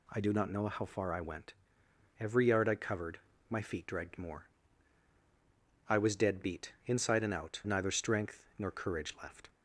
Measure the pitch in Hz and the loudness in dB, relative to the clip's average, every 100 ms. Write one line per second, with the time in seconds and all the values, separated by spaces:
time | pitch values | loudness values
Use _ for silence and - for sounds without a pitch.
0 | - 113 104 104 98 101 104 - 104 - | -6 -2 2 2 0 0 -2 -4 -6 -4
1 | 92 87 80 78 - - _ _ _ _ | -2 -2 -4 -8 -12 -20 _ _ _ _
2 | _ _ 110 123 120 110 110 107 - 98 | _ _ 2 4 6 6 4 2 -2 -4
3 | 85 - _ _ _ 110 - 95 - 90 | -4 -10 _ _ _ -4 -4 -8 -4 -6
4 | 85 - 85 78 - _ _ _ _ _ | -6 -8 -8 -8 -14 _ _ _ _ _
5 | _ _ _ _ _ _ _ _ - 107 | _ _ _ _ _ _ _ _ 0 4
6 | 110 98 107 92 95 87 - - - 123 | 4 4 2 2 -4 -6 -12 -12 -2 0
7 | - 110 110 87 80 - 104 98 95 - | 4 2 2 -2 -6 -8 0 0 0 -2
8 | - 107 104 - - - 95 - 107 82 | 0 0 0 -8 -18 -6 -4 -4 -4 -4
9 | 76 - 76 - - _ | -6 -10 -16 -16 -20 _